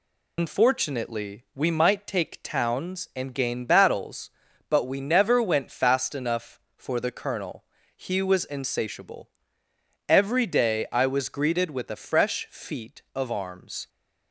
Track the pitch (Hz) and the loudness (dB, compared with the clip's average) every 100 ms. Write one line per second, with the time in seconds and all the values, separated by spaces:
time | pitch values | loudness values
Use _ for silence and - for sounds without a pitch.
0 | _ _ _ - 170 - 240 254 - 131 | _ _ _ -6 -4 4 4 4 -2 -2
1 | 110 110 101 104 _ - 170 160 170 202 | -4 -4 -6 -8 _ -2 0 4 2 2
2 | - 190 160 - - 147 117 123 175 185 | -2 -2 -2 -8 -6 -2 0 -2 -4 -10
3 | - - 131 123 120 123 120 180 185 107 | -10 -8 -6 -2 -2 -2 4 6 6 2
4 | 104 - - _ _ _ _ 147 127 135 | -4 -12 -16 _ _ _ _ 0 0 -6
5 | 139 170 202 240 208 151 127 - 127 131 | 2 2 4 2 4 0 -2 0 2 2
6 | - 139 123 117 - _ _ _ - 123 | 0 -4 -2 -2 -4 _ _ _ -4 -2
7 | 120 - 143 113 95 - _ _ _ _ | -2 -4 -4 -4 -6 -10 _ _ _ _
8 | - 185 190 190 - 139 135 - 110 - | -4 -2 2 0 0 -6 -4 -4 -4 -6
9 | 95 - - _ _ _ _ _ _ _ | -12 -14 -16 _ _ _ _ _ _ _
10 | - 165 202 247 220 143 117 110 110 123 | 4 4 4 -2 0 2 2 0 0 0
11 | 135 139 123 - 151 170 180 131 117 107 | 2 0 -4 -2 0 0 -2 -4 -6 -10
12 | - 156 208 - - - - 139 110 - | 0 2 2 -2 -8 -16 -10 -8 -10 -16
13 | _ 135 127 107 92 90 - - - _ | _ -6 -4 -4 -6 -10 -12 -12 -12 _
14 | _ _ _ | _ _ _